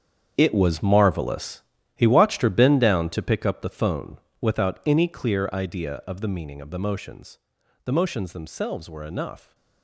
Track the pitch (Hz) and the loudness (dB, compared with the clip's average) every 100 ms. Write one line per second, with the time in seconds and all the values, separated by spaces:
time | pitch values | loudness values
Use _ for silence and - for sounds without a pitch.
0 | _ _ _ - 151 101 90 80 98 104 | _ _ _ 2 2 4 2 2 4 6
1 | 101 82 62 50 - - _ _ _ _ | 6 2 -4 -6 -8 -14 _ _ _ _
2 | 117 135 208 - 117 95 131 143 117 90 | 4 6 4 2 0 4 4 6 4 2
3 | 82 - 98 110 104 - 90 - 107 78 | 0 -4 -2 0 0 -4 -10 -2 -2 -2
4 | 50 - _ _ 113 104 95 - 151 147 | -6 -16 _ _ -2 0 -2 -2 0 2
5 | 170 - 123 98 98 95 92 90 78 69 | 2 -2 -2 0 0 -4 -4 -4 -6 -6
6 | - 92 104 90 76 71 71 90 104 98 | -8 -6 -4 -4 -6 -10 -10 -4 -4 -4
7 | - 53 - - _ _ _ _ - 147 | -8 -16 -20 -20 _ _ _ _ -4 -2
8 | 185 120 92 87 80 - 226 127 80 78 | -2 -4 -6 -8 -12 -8 -8 -8 -10 -12
9 | 76 98 143 - _ _ _ _ | -8 -8 -8 -12 _ _ _ _